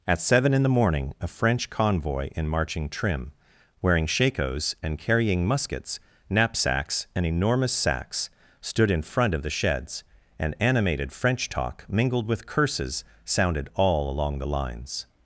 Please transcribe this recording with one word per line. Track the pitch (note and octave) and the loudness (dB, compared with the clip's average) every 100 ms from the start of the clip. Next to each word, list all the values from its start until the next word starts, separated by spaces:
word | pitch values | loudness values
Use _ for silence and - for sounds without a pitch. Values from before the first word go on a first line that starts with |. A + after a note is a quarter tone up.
| - | 0
At | E2+ | -2
seven | - B2+ C3+ | 4 4 6
in | C3+ | 4
the | C3+ | 4
morning | B2 G#2+ D2+ C2+ - | 4 4 2 -2 -6
a | - | -8
French | - A2+ A#2+ - | 0 0 2 -2
convoy | - G#2+ F#2 D2+ C2+ C2+ | 0 2 2 0 -4 -4
in | - D#2 | -4 -2
marching | D#2+ D#2 E2 D2+ | 0 -2 -2 -4
trim, | - G#2+ C#2+ B1+ - _ _ _ _ | -2 -2 -2 -6 -16 _ _ _ _
wearing | F2+ E2+ D#2 | 4 4 2
shakos | - C3 - C2+ C#2 - - | 2 2 2 -2 -2 -6 -6
and | D#2+ D2+ | -6 -4
carrying | - A#2 A2+ F2+ | 0 2 2 2
muskets, | F2 C#3 - C2 - - _ _ _ | 0 0 -4 -8 -10 -14 _ _ _
knapsacks, | G2+ A2+ - - C2 D#2 - - | 2 2 0 -2 -2 -4 -8 -6
and | F#2+ | -2
enormous | E2+ E2 G2+ B2+ B2+ | 0 2 2 2 0
sacks, | - F#2 B1+ - - - _ _ _ | 0 -2 -2 -6 -8 -8 _ _ _
stood | - - G#2+ | -6 2 4
in | E2+ | 2
front | D2+ - A#2+ | 0 0 0
of | D#2 | 0
the | D2+ | -4
sheds, | - F#2 C2+ C2+ - _ _ _ - | -2 0 -2 -4 -14 _ _ _ -6
and | D#2+ - | -4 0
animated | A2+ B2+ F#2+ C#2+ C#2 | 0 2 2 0 -4
French | - B2+ B2+ - | -2 -2 -2 -4
talk | - B1 - - | -4 -6 -8 -4
mingled | G2+ B2+ B2 A2 | 0 2 0 -2
with | A2+ - | -4 -2
curses | - D3 - C2 - - _ | -2 0 -2 -6 -8 -12 _
sounded | - - F#2 D2+ C#2 | -4 0 2 0 -4
all | - F#2+ D#2 C#2 | 0 2 2 0
along | C#2 D2 C#2 | -2 -2 -2
the | C#2 | -2
lines. | C#2+ C2 A#1 B1+ - - _ | -2 -4 -8 -10 -12 -12 _